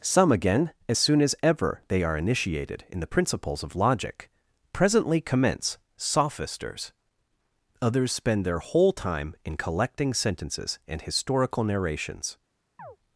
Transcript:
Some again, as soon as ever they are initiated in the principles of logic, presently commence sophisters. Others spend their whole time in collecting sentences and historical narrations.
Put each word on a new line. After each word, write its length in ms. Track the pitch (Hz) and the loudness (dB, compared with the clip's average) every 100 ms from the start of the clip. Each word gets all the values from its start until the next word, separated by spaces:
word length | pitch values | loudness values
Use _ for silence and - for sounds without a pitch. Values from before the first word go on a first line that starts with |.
Some 280 | - 180 185 | 2 4 6
again, 400 | 107 95 107 165 _ - | 6 4 4 2 _ -4
as 80 | 117 | 0
soon 240 | - 151 | 4 4
as 160 | 143 - | 4 2
ever 380 | - 156 87 - _ | 2 2 0 -4 _
they 140 | 92 | 0
are 120 | 82 78 | 2 0
initiated 680 | 87 127 98 76 69 - - | 0 0 0 -4 -4 -10 -8
in 100 | 90 | -8
the 140 | 80 | -2
principles 520 | - 180 - - 73 | 0 0 -4 -4 -6
of 120 | 73 | -6
logic, 540 | 87 110 131 - - - _ _ _ _ | 0 2 2 -4 -12 -20 _ _ _ _
presently 500 | - 196 220 - 160 | 0 4 4 2 -2
commence 580 | - 127 127 69 - - _ _ | 2 2 2 0 -6 -8 _ _
sophisters. 960 | - 156 143 - 76 - - - - _ _ _ _ _ _ _ _ _ | -2 0 0 -4 -8 -8 -10 -10 -14 _ _ _ _ _ _ _ _ _
Others 320 | 117 131 127 | 0 2 0
spend 320 | - - 104 | 0 0 0
their 140 | 90 85 | 0 -2
whole 340 | - 165 190 | 0 4 4
time 420 | - 95 76 76 - | 2 -4 -4 -6 -10
in 140 | - 78 | -10 -6
collecting 560 | - 85 123 - 139 | -4 -2 -2 -2 -2
sentences 640 | 120 110 87 76 - - - - | 0 -2 -4 -6 -6 -8 -10 -10
and 140 | 80 | -10
historical 640 | - - - 131 127 - | -6 -6 -2 0 0 0
narrations. 720 | 107 101 90 76 - 90 - - _ _ _ _ 740 453 _ | 0 0 -2 -4 -8 -8 -12 -12 _ _ _ _ -18 -18 _